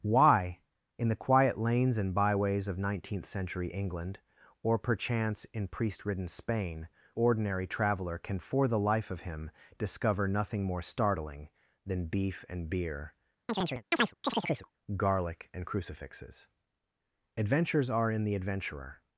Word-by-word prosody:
Why, 105 -7 +6 0.4
in 115 - +1
the 110 - +2
quiet 130 0 +5
lanes 120 +1 +3
and 95 -3 -1
byways 100 -1 +3
of 95 -2 -4
nineteenth 100 -1 -3
century 90 -2 -3
England, 95 0 -5 0.5
or 115 0 +3
perchance 110 -1 0
in 105 -4 -3
priest 105 0 -3
ridden 95 -3 -2
Spain, 85 -4 -2 0.3
ordinary 110 -5 +2
traveler 95 -4 0
can 95 +2 -5
for 135 +6 +2
the 115 -2 +2
life 105 +1 +1
of 85 -2 -6
him 80 -3 -8 0.3
discover 100 -1 +1
nothing 105 0 -1
more 90 -2 -3
startling 80 - -1 0.4
than 90 -4 -3
beef 95 -5 -2
and 85 -3 -7
beer, 80 -5 -4 1.8
garlic 95 -4 0
and 90 -1 -8
crucifixes. - - -6 0.9
Adventures 140 +5 +2
are 115 -1 +2
in 110 -1 0
the 105 -1 0
adventurer. 90 -9 -5
100 Hz, 130 wpm, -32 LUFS, 90-110 Hz, 1.8 s, Why